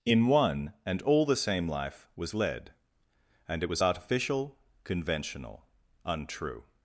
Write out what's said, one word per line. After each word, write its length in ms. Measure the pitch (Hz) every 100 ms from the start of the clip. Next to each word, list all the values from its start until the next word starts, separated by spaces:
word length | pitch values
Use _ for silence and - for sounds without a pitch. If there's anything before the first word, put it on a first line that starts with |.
In 220 | - 113
one 480 | 117 147 117 71 71 -
and 160 | - 92
all 240 | 113 151 143
the 80 |
same 320 | 131 - 92 85
life 400 | 71 69 - _
was 180 | - 85
led; 380 | 107 95 60 - _ _ _ _ _ _ _ -
and 140 | 82
it 80 | 82
was 160 | 85
artificial, 760 | 92 90 - 123 - 139 139 _ _ _
conventional, 840 | - 87 80 78 - - 58 50 _ _ _ _
untrue. 640 | - 80 73 - 76 57 - _